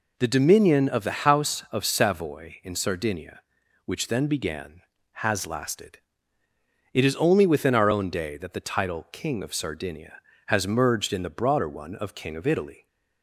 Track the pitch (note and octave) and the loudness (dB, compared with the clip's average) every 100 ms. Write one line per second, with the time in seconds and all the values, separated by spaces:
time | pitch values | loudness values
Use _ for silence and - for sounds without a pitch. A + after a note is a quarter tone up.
0 | _ _ B2 C3 C#3 G#3+ G3+ C#3+ C3+ B2 | _ _ 0 4 8 8 8 6 4 0
1 | G2+ - D3 D3 C#3+ - - G#2+ - - | -4 0 4 4 2 -6 -6 -4 -4 2
2 | A2 E2+ D#2+ D2 E2 - F#2+ F2+ G#2 F2+ | 2 0 -8 -10 -16 -16 -12 -6 -4 -2
3 | A2 F2 D2+ - _ _ _ _ - F#2 | -4 -4 -10 -20 _ _ _ _ -8 -6
4 | - A#2 D3 D3 G2 D2+ D2 D#2+ _ _ | -2 -2 -2 -2 -4 -6 -12 -20 _ _
5 | _ - A2 G#2 F2 D#2 - - - - | _ -6 -4 -4 -6 -8 -8 -12 -16 -20
6 | _ _ _ _ _ _ _ _ _ B2+ | _ _ _ _ _ _ _ _ _ 2
7 | C3+ C3+ D#3+ G3 G3 C#3+ C#3 A#2+ G#2 G#2 | 2 2 4 6 6 4 4 4 4 2
8 | F#2+ E2+ D#2 D2 F2+ - - - F#2+ E2+ | -2 -4 -6 -8 -10 -10 -6 -4 -4 -6
9 | - - E3 A#2 D#2 - D#2+ D#2 F#2 D#2 | -10 -10 -6 -6 -6 -8 -8 -8 -8 -8
10 | D#2+ - _ _ - G#2 F2+ A2+ B2+ A#2 | -16 -20 _ _ -2 -2 0 2 2 2
11 | - F#2+ F2 D2+ A#2+ D3 E2 D2 D2+ G#2 | -2 -4 -6 -2 0 0 -2 -8 -12 -10
12 | G2+ - E2+ D#2 A2+ D#3 D2 - _ _ | -10 -8 -10 -4 -2 -2 -4 -16 _ _
13 | _ _ | _ _